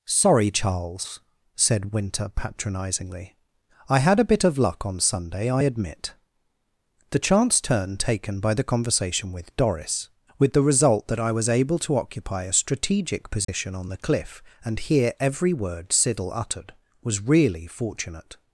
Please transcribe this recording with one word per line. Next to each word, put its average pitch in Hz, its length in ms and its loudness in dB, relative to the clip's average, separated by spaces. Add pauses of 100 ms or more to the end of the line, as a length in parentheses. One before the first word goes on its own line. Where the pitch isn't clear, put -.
"Sorry, 120 460 4
Charles," 90 680 -4 (360)
said 101 380 0
Winter 101 360 -4
patronizingly. 92 1080 -6 (540)
"I 135 80 6
had 180 200 4
a 220 120 2
bit 214 140 4
of 160 140 4
luck 104 280 0
on 95 140 -6
Sunday, 92 500 -2
I 131 140 2
admit. 113 520 -2 (960)
The 143 100 0
chance 220 420 4
turn 98 360 0
taken 101 420 -2
by 107 140 2
the 107 100 0
conversation 107 680 -2
with 87 240 -12
Doris, 92 540 -2 (280)
with 135 160 4
the 143 80 6
result 139 460 4
that 110 120 -2
I 113 120 0
was 110 180 0
able 135 300 2
to 147 160 -2
occupy 98 480 -4
a 95 100 -6
strategic - 760 -2
position 95 440 -4
on 92 180 -8
the 92 80 -8
cliff, - 460 -4 (220)
and 113 140 -2
hear 131 400 2
every 139 340 0
word 87 380 -6
Siddle 101 420 0
uttered, - 400 -8 (280)
was 107 200 -4
really 107 460 4
fortunate. - 680 -10 (160)